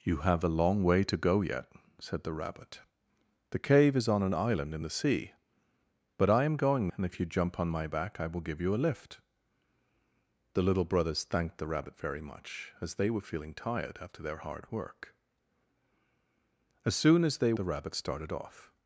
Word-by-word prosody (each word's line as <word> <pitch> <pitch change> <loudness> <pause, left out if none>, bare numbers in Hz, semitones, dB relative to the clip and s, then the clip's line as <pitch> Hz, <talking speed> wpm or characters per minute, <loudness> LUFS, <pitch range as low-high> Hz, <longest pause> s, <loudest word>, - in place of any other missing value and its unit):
"You - - 0
have 85 +2 +2
a 90 - +3
long 85 +5 +3
way 90 +2 +6
to 100 - -1
go 90 +3 +3
yet," 90 - -4 0.3
said - - -7
the 80 - -5
rabbit; 80 - -9 0.7
"the - - -3
cave 140 0 +7
is 125 -3 +2
on 105 -3 +3
an 95 0 +1
island 95 -10 0
in 80 0 -6
the 80 - -6
sea; - - 0 0.8
but 100 +1 +4
I 120 +6 +6
am 155 0 +1
going 135 - +2
and 95 - -2
if 90 +1 -10
you 90 - 0
jump 90 +1 -2
on 85 -2 -1
my 80 0 -3
back 80 +5 -5
I 80 - -2
will 85 0 -7
give 80 +1 -6
you 95 +3 +1
a - - 0
lift." 165 -6 -3 1.3
The 95 - +2
little 95 -1 +3
brothers 80 -2 +1
thanked 85 -1 -2
the 75 - -7
rabbit 80 -1 -5
very 75 - -5
much, 75 -3 -12
as - - -6
they 100 +2 +1
were 105 -3 -3
feeling 80 -2 -8
tired - - -5
after - - -15
their - - -6
hard - - -11
work. - - -9 1.7
As - - +2
soon 165 +2 +7
as 150 -5 +1
they 115 -2 +3
the 100 - -4
rabbit 75 -5 -5
started - - -5
off. - - -11
90 Hz, 195 wpm, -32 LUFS, 80-105 Hz, 1.7 s, cave